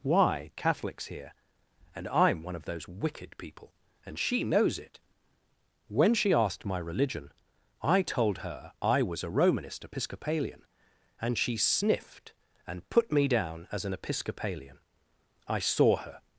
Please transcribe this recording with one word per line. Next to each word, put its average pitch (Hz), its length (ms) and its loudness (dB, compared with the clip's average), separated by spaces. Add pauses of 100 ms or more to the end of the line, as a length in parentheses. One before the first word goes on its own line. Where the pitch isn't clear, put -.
Why, 131 540 2
Catholics - 500 -2
here, 71 280 -10 (600)
and 90 140 -8
I'm 135 340 2
one 87 120 -4
of 80 100 -8
those 85 240 -6
wicked 107 480 -6
people, - 360 -14 (320)
and 80 140 -10
she 240 240 -2
knows 143 360 2
it! - 200 -16 (920)
When 156 260 4
she 202 180 2
asked 113 320 2
my 95 140 0
religion 85 520 -2 (520)
I 185 200 2
told 110 360 0
her 78 420 -8
I 123 220 2
was 87 200 -2
a 85 60 -6
'Romanist 104 580 0
Episcopalian,' - 800 -6 (560)
and 117 160 0
she 120 200 -2
sniffed - 760 -2 (340)
and 87 240 -8
put - 220 4
me 143 160 4
down 87 440 0
as 101 120 -4
an 95 80 0
Episcopalian 90 840 -6 (680)
I 110 120 0
saw 113 380 4
her!... - 240 -12 (180)